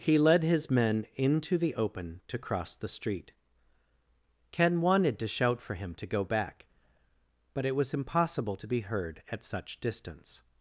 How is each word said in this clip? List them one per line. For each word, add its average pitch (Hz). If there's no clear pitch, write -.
He 156
led 156
his 160
men 110
into 156
the 165
open 90
to 120
cross 90
the -
street. -
Ken 170
wanted 175
to 113
shout 120
for -
him 87
to 101
go 101
back, 101
but 131
it 135
was 139
impossible 139
to 104
be 120
heard 92
at 110
such -
distance. -